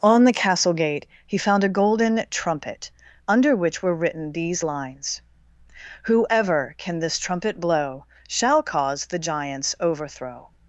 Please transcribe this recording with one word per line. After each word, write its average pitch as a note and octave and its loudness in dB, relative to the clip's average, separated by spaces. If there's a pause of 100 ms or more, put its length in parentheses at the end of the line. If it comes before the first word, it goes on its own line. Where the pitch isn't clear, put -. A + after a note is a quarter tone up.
On A3+ 8
the B3 6
castle F3+ 2
gate D#3 -2 (220)
he G3+ -2
found G3+ 2
a G3 2
golden A3 2
trumpet, - -6 (380)
under B3+ 4
which E3+ -2
were F3+ 0
written D#3+ -2
these E3+ -4
lines: C#3 -6 (840)
"Whoever G#3 2
can E3+ -6
this D#3+ -2
trumpet F#3 -4
blow D3 -2 (200)
Shall C#4+ 2
cause C#3+ -2
the F3 -6
giant's C#3+ -4
overthrow." C#3+ -6 (160)